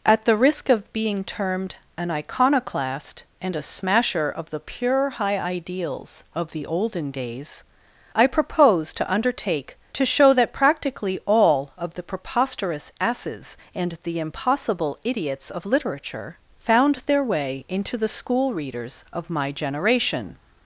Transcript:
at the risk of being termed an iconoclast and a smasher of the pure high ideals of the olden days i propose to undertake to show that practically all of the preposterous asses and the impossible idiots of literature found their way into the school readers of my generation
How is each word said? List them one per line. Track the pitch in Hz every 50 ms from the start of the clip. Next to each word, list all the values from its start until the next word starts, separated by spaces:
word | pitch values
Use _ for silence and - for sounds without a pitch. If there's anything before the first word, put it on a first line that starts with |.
| _
at | - 220 220 -
the | - 220
risk | 208 247 285 302 - - -
of | 247 208 202 _ -
being | 220 220 214 202 196 190
termed | - - - 202 190 185 185 190 185 - - _ _ _
an | - 175 175
iconoclast | 165 151 151 - - - 254 269 294 254 - - - 160 135 131 131 151 - - - - - _ _ _
and | - 185 180
a | 151
smasher | 143 - - - - 190 190 226 240 - - 170 151 143
of | - - 160 -
the | - 151
pure | _ - - - 247 247 262 269 277 277
high | 254 - 208 196 202
ideals | 185 - 180 185 180 165 - 180 185 175 151 127 - - - - - - _ _
of | 165 170 156 -
the | 156 147
olden | - 160 180 214 226 - 180 151 139
days | 135 135 127 120 117 127 147 - - - - _ _ _ _ _ _ _ _ _ _
i | 208 240
propose | 262 - 311 - - - - 294 240 190 165 156 - -
to | - - - 185
undertake | 214 220 254 247 - - 202 165 147 131 - - _ _ _ -
to | - 269
show | - - - 285 269 269
that | 247 240 240 -
practically | - 277 277 320 - - 277 254 - - 190 190 - _
all | - 214 226 214 170 147 135 139 143 _
of | - 175 170 -
the | - -
preposterous | - 196 - _ - - 233 262 262 - - 208 180 160 147 - - _ -
asses | 185 214 240 - - 160 117 - - - - - - - _
and | - 180 175 165 - -
the | 170 165
impossible | 165 160 156 - - - 247 269 269 - - 196 170 170 147 - _ _
idiots | 233 254 226 160 139 135 139 - -
of | - 175 -
literature | 196 233 302 - 226 143 143 - - - 113 101 123 175 _ _ _ -
found | _ - - 226 240 269 294 277 - -
their | - 285 285 277
way | 240 190 151 143 131 135 135 - -
into | 185 190 196 - -
the | 220 214 214
school | - - - - 247 254 269 269 226
readers | 165 147 135 120 120 117 123 - - - - -
of | 170 160 -
my | 170 151 139 143
generation | 143 - 156 139 135 147 170 214 254 240 - - - 131 104 85 - - _ _ _ _ _